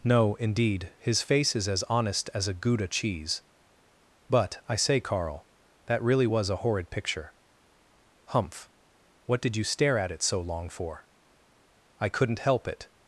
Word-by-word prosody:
"No, 115 -4 +5
indeed, 110 -5 0
his 115 -4 +2
face 140 -1 +3
is 105 -4 0
as 100 -2 +1
honest 115 -4 0
as 100 -2 0
a 100 - -2
Gouda 105 +2 0
cheese. 90 -5 -2 0.9
But, - - +2
I - - -1
say, - - +4
Carl, - - -4 0.4
that 120 -1 0
really 125 +1 +4
was 110 -3 +1
a 100 - -1
horrid 100 -4 -1
picture." - - -4 0.9
"Humph! - - -2 0.6
What 125 0 +1
did 125 -4 -1
you 110 - 0
stare 140 +6 +3
at 90 -1 -1
it 80 - -7
so 100 - +3
long 85 0 -7
for?" 85 -4 -9 0.9
"I - - 0
couldn't 115 -4 0
help 135 -3 +2
it." - - -8
110 Hz, 160 wpm, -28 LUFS, 95-120 Hz, 0.9 s, No